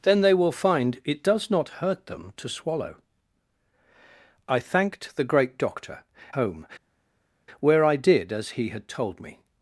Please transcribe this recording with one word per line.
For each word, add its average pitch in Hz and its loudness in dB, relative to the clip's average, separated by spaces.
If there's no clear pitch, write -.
Then 202 4
they 196 6
will 175 4
find 131 0
it 147 -4
does 208 0
not 170 -2
hurt 185 -4
them 87 -14
to - -12
swallow.' 127 -8
"I 127 0
thanked - -2
the 143 -2
great 131 2
Doctor - -6
home, 92 -4
where 156 4
I 151 4
did 127 2
as 107 -8
he 113 -4
had 104 -12
told 104 -6
me. - -18